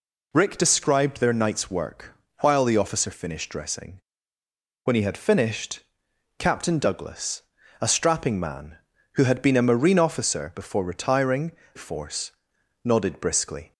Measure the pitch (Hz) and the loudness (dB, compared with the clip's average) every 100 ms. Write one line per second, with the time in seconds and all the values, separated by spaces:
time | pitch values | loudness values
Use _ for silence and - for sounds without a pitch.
0 | _ _ _ 147 196 - 170 - - 139 | _ _ _ 2 2 0 0 2 2 2
1 | 143 - 120 117 107 101 - 92 69 - | 2 2 0 2 0 0 -4 -4 -6 -10
2 | - _ _ _ 147 143 123 107 98 - | -20 _ _ _ 2 4 4 2 2 -2
3 | - - 87 78 - 78 76 - 80 92 | -6 -6 -10 -8 -8 -8 -8 -10 -10 -18
4 | _ _ _ _ _ _ _ _ - 117 | _ _ _ _ _ _ _ _ 0 0
5 | 101 - - 202 113 104 - - _ _ | 0 -2 2 2 2 -4 -10 -14 _ _
6 | _ _ _ _ 180 143 - 165 113 92 | _ _ _ _ -2 -2 -2 0 0 -2
7 | - - - - _ _ _ _ 113 - | -10 -10 -10 -10 _ _ _ _ -2 0
8 | 165 160 135 101 85 69 73 - _ _ | 0 0 -2 -2 -4 -8 -14 -20 _ _
9 | _ - 127 131 139 127 123 120 160 190 | _ 2 2 4 4 4 4 4 4 4
10 | 165 - 117 80 76 - - 107 90 85 | 2 0 -4 -4 -8 -12 -4 -4 -4 -4
11 | - 131 131 131 165 - _ - - 76 | 0 2 2 -2 -4 -10 _ -20 -10 -10
12 | 73 - - _ _ _ _ _ 120 113 | -8 -10 -12 _ _ _ _ _ 0 2
13 | 98 - 87 - - 71 - | 2 -2 -2 -2 -4 -10 -12